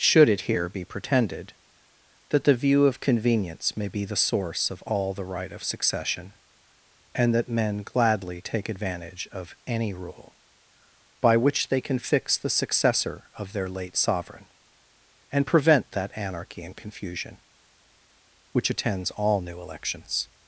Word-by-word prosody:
Should 155 -5 +8
it 105 -3 +1
here 85 0 -1
be 95 +1 -8
pretended, 115 +4 -2 0.8
that 145 - +1
the 145 - +6
view 140 +3 +4
of 135 -3 +1
convenience 115 -10 0
may 105 -1 -3
be 100 +1 -5
the 100 0 +4
source 90 -4 +2
of - - -11
all 100 -3 -3
the 95 - -8
right 90 -1 -8
of - - -13
succession, 90 +3 +2 0.8
and 120 -1 +2
that 115 - 0
men 110 -3 -2
gladly 100 -7 0
take 105 +2 -5
advantage 90 -4 -7
of 90 -3 -11
any 115 -4 -3
rule, 90 -1 -14 0.8
by 115 -1 +6
which 140 +5 +2
they 130 -1 0
can 130 -1 -3
fix - - +3
the - - -2
successor - - +3
of 100 -2 -10
their 95 -2 -4
late 90 -1 -9
sovereign, - - 0 0.8
and 140 0 +1
prevent 155 -1 +4
that 95 +1 -5
anarchy 90 -4 -8
and 95 +3 -14
confusion, 100 -4 -9 1.2
which - - +1
attends 95 -2 -2
all 105 -1 0
new 85 0 -11
elections? 90 +1 -4
105 Hz, 150 wpm, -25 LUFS, 95-120 Hz, 1.2 s, Should